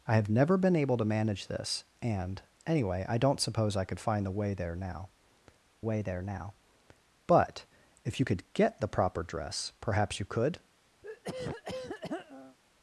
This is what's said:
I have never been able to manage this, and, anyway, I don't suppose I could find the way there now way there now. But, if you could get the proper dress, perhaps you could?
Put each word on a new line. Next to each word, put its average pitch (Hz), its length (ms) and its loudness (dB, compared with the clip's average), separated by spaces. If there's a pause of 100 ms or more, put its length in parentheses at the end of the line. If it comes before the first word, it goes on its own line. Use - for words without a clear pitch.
I 113 80 4
have 107 140 4
never 143 280 6
been 185 180 4
able 135 220 2
to 113 80 2
manage 107 420 0
this, - 360 -4 (180)
and, 95 400 -4 (240)
anyway, 98 420 0
I 117 100 0
don't 135 220 4
suppose 107 380 0
I 95 80 2
could - 140 -6
find 104 260 0
the 95 60 -2
way 101 220 -2
there 85 220 -4
now 90 340 -8 (720)
way 110 200 -2
there 92 200 -4
now. 98 320 -8 (720)
But, - 380 4 (400)
if - 140 -6
you 127 60 4
could 104 220 0 (100)
get - 260 2
the - 80 0
proper 92 360 0
dress, 78 560 -8
perhaps 104 400 0
you 101 60 -6
could? 131 340 -2 (2250)